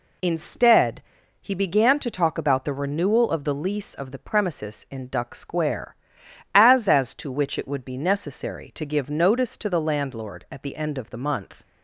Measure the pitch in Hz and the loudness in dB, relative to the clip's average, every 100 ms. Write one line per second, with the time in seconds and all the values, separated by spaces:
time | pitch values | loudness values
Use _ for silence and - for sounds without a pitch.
0 | _ _ 180 165 - - 240 208 120 117 | _ _ -2 0 0 4 6 6 4 -2
1 | _ _ _ _ - 175 170 196 233 285 | _ _ _ _ -8 -2 0 4 4 2
2 | 240 - 165 160 151 131 - 139 143 147 | -2 0 -2 0 0 0 0 -4 -4 -2
3 | 190 226 240 156 143 139 180 208 - - | 0 2 2 0 -2 -2 -2 -4 -4 -6
4 | 131 135 - 214 190 - 107 - - 135 | -8 -10 -2 0 0 -4 -6 -6 -6 -10
5 | 127 127 120 - - 175 156 113 - _ | -4 -4 -4 -8 -4 -2 0 -2 -8 _
6 | _ _ - - _ 196 233 262 196 143 | _ _ -20 -20 _ 6 6 6 6 4
7 | 127 - 143 131 139 - - 139 127 127 | 2 -4 -4 -2 -2 -2 -4 -6 -6 -2
8 | 170 202 156 - 117 85 69 - 147 147 | 0 2 0 -2 -4 -8 -12 -10 -2 -2
9 | 135 151 180 233 254 - 202 175 156 147 | -2 2 2 2 0 -2 -2 0 0 0
10 | 139 120 110 87 - 143 139 143 156 135 | -2 -6 -8 -10 -12 -10 -10 -6 -4 -4
11 | 110 117 143 127 87 - _ _ | -8 -6 -4 -4 -6 -20 _ _